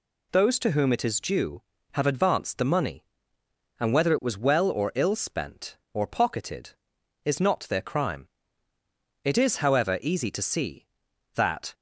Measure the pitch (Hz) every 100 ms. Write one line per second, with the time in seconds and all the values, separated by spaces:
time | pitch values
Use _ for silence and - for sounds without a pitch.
0 | _ _ _ 185 214 247 220 147 139 120
1 | 120 - - 190 87 76 _ _ _ -
2 | 139 127 185 120 - - 127 180 127 69
3 | _ _ _ _ _ _ _ _ 117 131
4 | 165 156 123 101 123 156 190 107 101 123
5 | 170 214 - - 71 - - - _ 107
6 | 104 - 240 - - 67 - _ _ _
7 | _ _ 147 143 196 - - 95 - 151
8 | 127 71 67 _ _ _ _ _ _ _
9 | _ _ 139 143 262 - 143 135 98 92
10 | 143 175 110 - 95 170 110 67 _ _
11 | _ _ _ - 101 80 - -